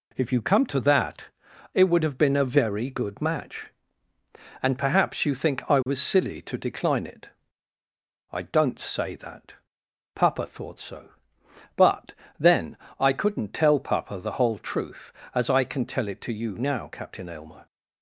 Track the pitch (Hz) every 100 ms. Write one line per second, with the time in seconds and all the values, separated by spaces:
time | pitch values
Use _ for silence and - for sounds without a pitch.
0 | _ - 123 123 107 208 269 139 117 143
1 | 76 - - _ _ - - - 185 170
2 | 156 131 143 143 135 139 113 101 131 131
3 | 104 101 151 156 92 - - _ _ _
4 | _ _ _ - - - 135 131 135 175
5 | 151 - 151 131 160 135 - 139 127 139
6 | - 190 127 78 - 123 123 - 170 131
7 | 90 - - _ _ _ _ _ _ _
8 | _ _ _ 90 87 156 147 - - -
9 | 90 90 - - - - _ _ _ _
10 | _ - 170 - 90 - 87 - - 78
11 | - _ _ _ _ - - - 180 -
12 | - - - _ 160 151 80 - - -
13 | 135 135 208 202 104 - 156 147 - 92
14 | - 95 101 - 120 107 - - 82 -
15 | - - - 123 123 131 131 139 117 -
16 | 104 95 - 107 113 95 139 127 78 -
17 | 90 - 87 80 80 78 - _ _ _